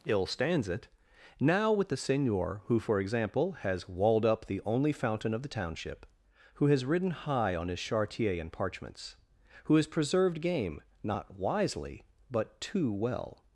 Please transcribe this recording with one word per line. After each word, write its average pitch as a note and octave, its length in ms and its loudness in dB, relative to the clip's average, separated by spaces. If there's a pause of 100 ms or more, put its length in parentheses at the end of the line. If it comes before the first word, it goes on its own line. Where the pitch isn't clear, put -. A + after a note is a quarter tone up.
Ill G2+ 200 2
stands C3+ 420 0
it F2 200 -4 (520)
now F#3+ 320 4
with G3 180 2
the C3+ 80 -2
Seigneur, G2+ 680 0
who, A#2 140 4
for G#2+ 200 2
example, A2+ 540 0
"has F#2+ 360 -4
walled G#2+ 360 2
up A2 200 2
the G2 160 -4
only C3 300 0
Fountain A2 420 -2
of A2+ 100 -4
the C#3+ 60 -10
Township;" E2 560 -6 (500)
who C#3+ 120 2
has C#3 180 4
ridden F3+ 260 0
high A#2+ 440 0
on E2+ 120 -2
his F2+ 120 -4
chartier G#2+ 600 0
and D#2+ 120 -8
parchments; - 640 -8 (500)
who D3+ 100 6
has D#3 120 4
preserved E3+ 540 0
Game C#3 400 -2 (220)
not F#2+ 320 -4
wisely G2 680 -2 (260)
but A2 320 -2
too D3+ 300 0
well. G#2+ 520 -4 (120)